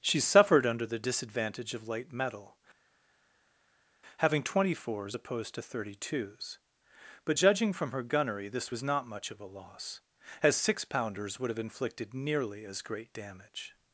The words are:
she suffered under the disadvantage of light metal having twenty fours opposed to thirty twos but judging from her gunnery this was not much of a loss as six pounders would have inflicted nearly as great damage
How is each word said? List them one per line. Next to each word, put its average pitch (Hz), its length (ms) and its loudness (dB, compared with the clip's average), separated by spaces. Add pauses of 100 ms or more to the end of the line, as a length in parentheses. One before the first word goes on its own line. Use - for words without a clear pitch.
she - 160 2
suffered 170 460 8
under 117 220 0
the 117 100 -2
disadvantage 113 760 -4
of 110 120 -8
light 120 240 -4
metal 113 460 -6 (1600)
having 151 240 4
twenty 190 400 2
fours 104 340 -6
opposed 120 400 -6
to 120 80 -6
thirty 104 520 -6
twos 107 440 -6 (680)
but 151 140 2
judging 196 380 6
from 151 180 -2
her 131 120 -4
gunnery 120 440 0
this 113 240 -4
was 120 140 -4
not 139 240 0
much 104 240 -10
of 101 100 -14
a 104 60 -10
loss 95 540 -14 (420)
as 147 120 8
six - 300 0
pounders 104 540 -4
would 127 100 -2
have 110 100 -2
inflicted 110 540 -4
nearly 131 540 -4
as 98 160 -8
great 110 320 -8
damage 98 600 -12 (180)